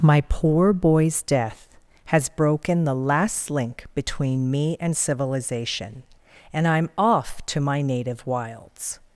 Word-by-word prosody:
My 150 -2 +8
poor 165 +7 +3
boy's 160 -3 +3
death 120 -6 -2 0.3
has 160 -5 +3
broken 155 +2 +1
the 135 -2 0
last 145 +10 0
link 125 -4 -4
between 130 -2 -2
me 150 +4 0
and 170 -2 -2
civilization, 130 -3 -2 0.5
and 155 +2 +1
I'm 160 0 +2
off 220 +2 +2
to 155 - -2
my 140 0 0
native 125 -2 -4
wilds. 120 -3 -6
145 Hz, 130 wpm, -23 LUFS, 130-160 Hz, 0.5 s, My